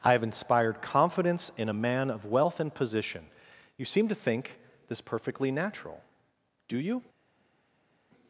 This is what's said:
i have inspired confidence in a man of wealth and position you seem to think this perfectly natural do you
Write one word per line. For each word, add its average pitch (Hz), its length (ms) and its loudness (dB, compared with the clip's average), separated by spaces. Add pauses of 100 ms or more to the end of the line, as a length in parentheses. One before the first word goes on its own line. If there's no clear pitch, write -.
i 123 100 6
have 117 100 4
inspired 113 580 2
confidence 175 760 2
in 110 120 0
a 107 40 -2
man 123 360 0
of 110 160 -6
wealth 135 340 2
and 156 140 -2
position 107 540 -2 (500)
you 131 80 -6
seem 214 220 2
to 214 80 -2
think - 440 -2 (280)
this - 140 -6
perfectly 131 500 -2
natural 139 500 -6 (680)
do 117 120 -2
you 226 240 -2 (1300)